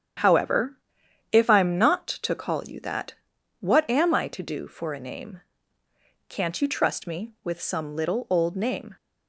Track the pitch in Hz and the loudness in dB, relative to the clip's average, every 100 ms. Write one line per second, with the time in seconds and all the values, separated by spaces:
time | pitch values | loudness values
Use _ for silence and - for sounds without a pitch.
0 | _ - 202 165 - - 262 - _ _ | _ 2 6 6 4 0 0 -8 _ _
1 | _ _ _ 226 233 208 180 175 233 359 | _ _ _ 4 6 6 4 4 2 2
2 | - - - 165 - 156 - - - 87 | -4 -8 -4 -4 -2 -4 -4 -10 -6 -6
3 | - - _ _ _ _ 180 269 302 247 | -8 -16 _ _ _ _ 2 2 2 0
4 | 349 220 143 - 156 156 - - 165 139 | 2 0 -2 -8 -8 -8 -8 -8 -8 -6
5 | 127 80 - 175 _ _ _ _ _ _ | -8 -10 -12 -16 _ _ _ _ _ _
6 | _ _ _ - 170 - 285 - 160 - | _ _ _ -4 -4 -2 -4 0 0 0
7 | - 165 233 _ 175 170 - 170 151 151 | -8 -8 -10 _ -8 -6 -4 -4 -4 -4
8 | 160 220 - 180 170 185 233 208 - 190 | -2 -2 0 2 2 -2 -4 -4 -10 -20
9 | _ _ | _ _